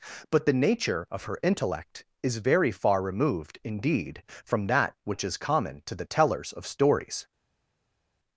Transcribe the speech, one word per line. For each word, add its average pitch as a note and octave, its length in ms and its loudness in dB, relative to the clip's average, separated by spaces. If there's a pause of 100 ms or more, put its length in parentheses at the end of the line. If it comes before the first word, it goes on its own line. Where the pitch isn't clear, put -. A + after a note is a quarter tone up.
(280)
But D#3 180 4
the D3 60 6
nature B2+ 580 2
of G2 140 -8
her G2+ 180 -6
intellect G2+ 640 -2 (160)
is A#2+ 160 -2
very C3+ 340 2
far G2 300 2
removed F#2+ 640 -2
indeed G#2 580 -2 (220)
from G#2 220 0
that A#2+ 280 0 (100)
which G2+ 200 -4
is F#2 140 -4
common F#2+ 480 -2
to - 80 -8
the F2+ 120 -6
tellers A2+ 460 2
of - 140 -12
stories. - 600 0 (1120)